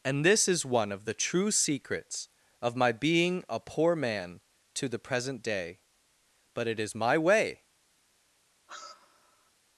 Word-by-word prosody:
And 140 +3 -1
this 210 +4 +7
is 175 -7 +2
one 120 -5 0
of 100 +1 -9
the 110 - -3
true 185 - 0
secrets 150 -8 0 0.3
of 120 0 -2
my 125 -1 +4
being 170 +8 +2
a 115 - -5
poor 165 +7 +1
man 105 - -5 0.3
to 140 - -3
the 115 -2 -6
present 125 +1 -4
day. - - -5 0.7
But 120 0 -4
it 115 -1 -3
is 105 0 -4
my 115 +6 +2
way. 195 +7 +3
130 Hz, 140 wpm, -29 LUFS, 115-170 Hz, 0.7 s, this